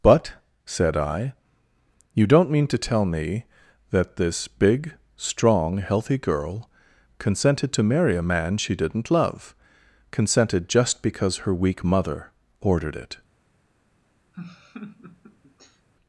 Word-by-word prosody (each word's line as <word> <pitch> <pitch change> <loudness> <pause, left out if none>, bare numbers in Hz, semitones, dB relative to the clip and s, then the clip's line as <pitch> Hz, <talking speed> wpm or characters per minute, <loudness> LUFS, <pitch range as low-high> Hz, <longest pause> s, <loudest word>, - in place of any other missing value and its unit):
But," - - +7 0.3
said - - 0
I," 90 - -3 0.8
you 110 - +5
don't 160 - +7
mean 150 -1 +3
to 120 - 0
tell 110 -3 0
me 85 +6 -4 0.5
that 90 -1 0
this 85 -2 -2
big, 130 +11 +1 0.2
strong, 95 - +1
healthy 100 +7 -1
girl 90 - -4 0.5
consented 140 +7 +1
to 115 - +2
marry 140 - +3
a 85 - -3
man 85 +2 -1
she 105 -2 -2
didn't 110 +9 -4
love, 165 -2 0 0.6
consented 105 -4 +1
just 120 +1 +3
because 100 -4 -2
her 100 - -2
weak 95 +1 -1
mother 90 -5 -1 0.3
ordered 80 -6 0
it?" - - -12
100 Hz, 115 wpm, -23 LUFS, 90-120 Hz, 0.8 s, But